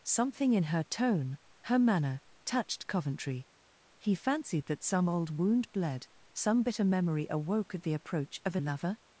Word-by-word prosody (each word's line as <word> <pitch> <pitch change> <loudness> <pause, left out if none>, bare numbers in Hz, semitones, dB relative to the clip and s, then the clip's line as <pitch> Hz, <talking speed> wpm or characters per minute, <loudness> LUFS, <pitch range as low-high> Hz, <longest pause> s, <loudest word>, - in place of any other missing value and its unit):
Something 260 +2 +3
in 200 -5 +4
her 160 +1 0
tone, 160 - 0 0.3
her 250 +2 +4
manner, 160 - +3 0.2
touched 250 -3 -2
Coventry; 140 -7 -3 0.5
he 205 -3 +1
fancied 260 - -1
that 150 -2 -4
some 180 -2 +3
old 165 -3 -1
wound 220 +7 +2
bled, 155 -10 -3 0.3
some 225 +3 +3
bitter 225 -3 0
memory 175 -6 +2
awoke 185 +7 -1
at 175 - -7
the 160 -3 0
approach 150 -1 -4
of 190 -1 -1
a 185 - +1
lover. 160 +7 -2
180 Hz, 165 wpm, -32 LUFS, 150-220 Hz, 0.5 s, in